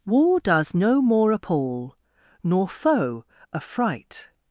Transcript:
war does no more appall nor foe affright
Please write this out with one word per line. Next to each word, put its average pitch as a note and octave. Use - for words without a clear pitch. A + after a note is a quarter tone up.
war D#4
does D#3+
no A3
more A3
appall C3
nor F3+
foe D3
affright -